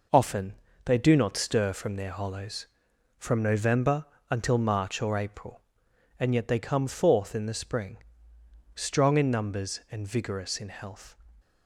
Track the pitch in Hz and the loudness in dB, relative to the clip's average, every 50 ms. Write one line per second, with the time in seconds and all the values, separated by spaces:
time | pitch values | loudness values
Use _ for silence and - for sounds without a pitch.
0 | _ _ - 139 117 - - 104 95 98 104 - _ _ _ _ _ - 127 120 | _ _ 4 4 4 4 -4 -6 -6 -6 -12 -16 _ _ _ _ _ 2 2 6
1 | - 156 160 143 113 98 - - - - - 113 104 98 92 - - 110 101 98 | 8 6 6 6 6 2 0 -6 -4 0 2 2 2 2 -2 -4 -6 -6 -6 -6
2 | 98 95 87 98 101 98 95 98 98 98 - - - _ _ _ _ _ _ _ | -8 -8 -6 -6 -6 -6 -6 -8 -10 -10 -12 -14 -14 _ _ _ _ _ _ _
3 | _ _ _ _ - - 127 113 110 107 110 104 104 117 117 123 123 143 143 147 | _ _ _ _ -4 -2 0 0 2 2 2 2 2 2 2 4 2 2 0 0
4 | 147 _ _ _ _ _ 135 120 - - 123 117 117 110 104 98 95 - - - | -4 _ _ _ _ _ -4 -4 0 0 2 2 2 2 2 0 0 -4 -6 -4
5 | 120 107 107 101 104 101 - - - - - - _ _ _ _ _ _ _ _ | -2 -2 -2 -2 -4 -6 -10 -14 -18 -18 -18 -18 _ _ _ _ _ _ _ _
6 | _ _ _ _ 131 123 123 117 110 - 123 113 - - 143 135 135 131 - - | _ _ _ _ 0 2 2 0 0 0 -2 -2 0 -2 0 0 0 -2 -2 2
7 | - 175 135 104 98 - - 110 107 110 110 - - - - 120 101 95 104 - | 4 6 6 4 2 -4 -6 -6 -6 -6 -6 -8 -8 -6 -6 -6 -6 -8 -14 -18
8 | - - _ _ - - - - - - - - _ - - - - - - 147 | -20 -20 _ _ -20 -20 -20 -20 -20 -20 -20 -20 _ -20 -12 -10 -10 -2 2 4
9 | 139 139 147 151 143 135 120 110 107 104 101 101 98 95 - - _ _ - 107 | 4 4 4 4 2 2 0 -2 -2 -4 -4 -6 -6 -6 -8 -10 _ _ -10 -10
10 | 104 98 - 120 107 - 101 95 92 - - - 110 98 - - - 98 98 - | -10 -4 -4 -4 -2 -2 -8 -8 -6 -8 -10 -10 -10 -12 -12 -14 -14 -14 -14 -16
11 | - - - _ - - - - _ _ _ _ _ | -20 -20 -20 _ -20 -20 -20 -20 _ _ _ _ _